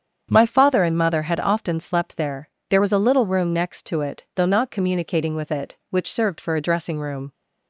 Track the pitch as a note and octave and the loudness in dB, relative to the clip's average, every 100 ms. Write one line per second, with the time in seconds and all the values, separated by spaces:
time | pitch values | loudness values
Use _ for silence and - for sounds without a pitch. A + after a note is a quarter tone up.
0 | _ _ _ G#3 A3+ - C#4+ B3+ E3+ E3 | _ _ _ 4 4 4 4 4 2 2
1 | E3 E3 D#3 E3+ - G#3+ - D#3+ - F3 | 2 0 -2 -2 0 -2 -2 -4 -2 -2
2 | E3+ - D3 C#3 D3 _ _ G3 G3 G3 | -2 -4 -4 -6 -12 _ _ 2 2 2
3 | G#3+ C#4 G3+ F#3 F3 E3+ F3 - - D#3+ | 2 2 2 0 0 0 -2 -8 -6 -4
4 | C#3+ - _ - F3+ G3+ B3+ - F#3 F3+ | -4 -8 _ -2 2 2 0 -2 -2 -2
5 | E3+ E3 D#3 D#3 D3+ D3 - - _ F#3 | 0 -2 -2 -4 -4 -4 -6 -12 _ -4
6 | - - A3 E3 - D#3+ D3+ E3+ - D3+ | -2 -2 -2 -2 -4 -2 0 -2 -2 -6
7 | D3 C#3 C#3 _ _ _ | -4 -6 -8 _ _ _